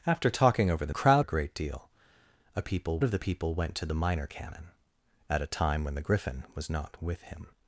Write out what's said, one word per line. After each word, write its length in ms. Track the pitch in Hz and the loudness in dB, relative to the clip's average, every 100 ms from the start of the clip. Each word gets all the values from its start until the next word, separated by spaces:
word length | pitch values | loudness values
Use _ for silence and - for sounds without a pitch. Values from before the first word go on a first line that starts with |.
| - | 0
After 240 | 165 127 | 2 2
talking 400 | - 127 - 95 | 6 4 6 2
over 120 | 78 | 2
the 120 | 76 | -2
crowd 360 | - 135 139 | 2 6 6
a 40 | |
great 300 | - 80 73 | 4 0 -2
deal, 340 | - 76 65 - _ _ _ _ _ _ | -4 -6 -6 -14 _ _ _ _ _ _
a 80 | - | -6
people 380 | - 92 82 82 | -2 -2 0 0
of 80 | 127 | 2
the 80 | 101 | 0
people 380 | - 87 82 | -2 -2 -2
went 200 | 82 82 | 0 -2
to 120 | - 80 | -4 -4
the 80 | |
Minor 340 | 78 85 87 71 | 0 0 0 -4
Canon, 400 | - - 76 80 _ _ _ _ _ _ | -10 -12 -12 -16 _ _ _ _ _ _
at 140 | 76 | -2
a 40 | 73 | -2
time 360 | - 78 76 | 0 0 2
when 140 | 76 71 | -2 -4
the 40 | |
Griffin 440 | 73 104 - 65 - | 0 0 0 -8 -10
was 160 | - 73 | -10 -4
not 260 | 80 - - | -4 -6 -8
with 200 | 82 85 | -6 -6
him. 260 | - 80 - _ | -8 -14 -14 _